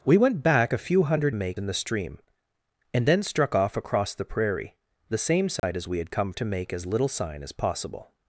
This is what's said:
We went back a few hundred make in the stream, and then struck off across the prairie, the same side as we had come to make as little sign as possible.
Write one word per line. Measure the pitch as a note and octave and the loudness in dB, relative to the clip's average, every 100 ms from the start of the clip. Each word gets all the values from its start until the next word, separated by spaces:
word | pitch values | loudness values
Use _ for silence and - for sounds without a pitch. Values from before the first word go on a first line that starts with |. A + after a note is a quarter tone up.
We | - F#3 | 6 6
went | B3+ G3 | 6 4
back | D#3+ C3+ A#2 | 4 4 4
a | A#2 | 0
few | - F#3 | 2 2
hundred | D3+ D#3 D3 | 4 2 0
make | A2 F#2 F#2 | 0 -4 -4
in | G2 | -4
the | |
stream, | F#2 - A2 E2+ D2 _ _ _ _ _ _ _ | -4 -2 -4 -4 -10 _ _ _ _ _ _ _
and | B2 | 0
then | A#2+ F#3 | 4 2
struck | G3+ - C#3+ | 2 0 2
off | G2 G2+ A2 | 2 2 -2
across | - G#2+ G2+ | -2 -2 -2
the | - | -6
prairie, | G2 - G#2+ F#2 - _ _ _ _ | -6 -2 0 -2 -6 _ _ _ _
the | A2 | -4
same | - F3 F#3+ | 0 0 0
side | - F#2 F2+ | -2 -4 -4
as | F2+ | -4
we | F2 | -4
had | E2 | -2
come | - G2+ | -2 -4
to | F2 A2 | -4 -4
make | F#2 F#2 | -4 -4
as | F2+ F2+ | -6 -2
little | A2 C3+ | 0 0
sign | - E2 D2 | -2 -6 -8
as | C#2+ | -12
possible. | - G2 F2 - - - _ | -4 -2 -2 -8 -10 -16 _